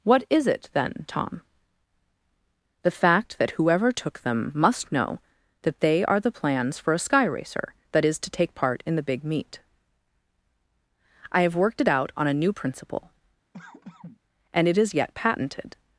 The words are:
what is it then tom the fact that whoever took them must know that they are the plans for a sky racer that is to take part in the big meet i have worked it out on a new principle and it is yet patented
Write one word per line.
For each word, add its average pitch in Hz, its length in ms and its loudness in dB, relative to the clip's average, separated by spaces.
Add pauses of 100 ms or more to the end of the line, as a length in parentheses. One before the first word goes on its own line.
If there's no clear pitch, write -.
what 262 260 4
is 294 180 4
it - 260 -2
then - 340 -2
tom - 340 -6 (1400)
the 180 80 4
fact 180 460 2
that - 140 0
whoever 175 400 2
took - 300 -8
them 117 340 -2
must 170 360 2
know - 280 -2 (420)
that - 180 -2
they 160 260 2
are 202 140 2
the 233 120 -2
plans 135 480 -2
for 160 140 0
a 170 60 0
sky 269 260 2
racer - 500 -6 (160)
that 156 140 4
is 156 140 2
to - 100 -10
take - 260 -2
part 127 300 -2
in 165 100 -2
the 156 80 -2
big 135 200 -4
meet 156 360 -6 (1700)
i 180 120 2
have 170 120 0
worked 196 260 0
it 262 80 2
out 139 280 0
on 151 120 0
a 143 60 2
new 165 200 0
principle - 580 -8 (1400)
and 170 160 2
it 180 100 2
is 214 160 0
yet 139 200 -2
patented - 640 -6 (220)